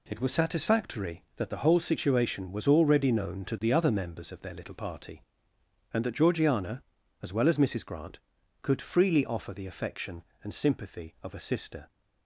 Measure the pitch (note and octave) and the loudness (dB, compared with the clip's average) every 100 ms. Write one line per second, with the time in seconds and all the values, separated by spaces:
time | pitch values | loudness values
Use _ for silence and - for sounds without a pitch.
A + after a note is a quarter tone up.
0 | - G#2 B2+ - E3 E3 - A3 - A2 | -8 -2 0 2 0 -2 2 2 2 -6
1 | F#2 E2 _ - A2 - C#3 F3 - D3+ | -4 -6 _ -6 -4 2 4 4 2 0
2 | C#3+ B2+ B2 - F2+ G2 C3+ D3+ D3+ D3 | 2 2 2 -2 -6 -2 4 6 6 4
3 | C3 A2+ F#2 F#2 F#2+ G#2+ A2+ C#3+ D#3+ G2+ | 4 2 0 -6 -6 -2 2 2 2 0
4 | F2+ E2+ E2+ - - F2 F2 F#2+ G2+ D#2+ | -2 -8 -12 -10 -10 -12 -12 -8 -8 -8
5 | - D#2+ _ _ _ _ _ _ _ A#2 | -12 -16 _ _ _ _ _ _ _ -4
6 | A#2+ A#2+ E3 D#3+ D#3 A#2 F#2 B2+ _ _ | -4 4 4 4 2 2 -2 -8 _ _
7 | _ _ F2+ G2 C#3 C#3+ C3+ G#2 - E2 | _ _ -6 2 2 4 2 2 -6 -10
8 | D#2 - _ _ _ _ - C3+ - F3 | -10 -16 _ _ _ _ -2 -2 2 2
9 | G3 D#3+ - A2+ - G2 F#2+ - G#2+ - | 4 4 2 -4 -6 -10 -10 -6 -6 -6
10 | - E2+ _ _ G#2+ - D3 C3+ G#2+ - | -10 -10 _ _ -10 0 0 0 -6 -10
11 | D#2+ _ - - - B2 - D#2 - _ | -12 _ -12 -10 -4 -4 -4 -12 -16 _
12 | _ _ | _ _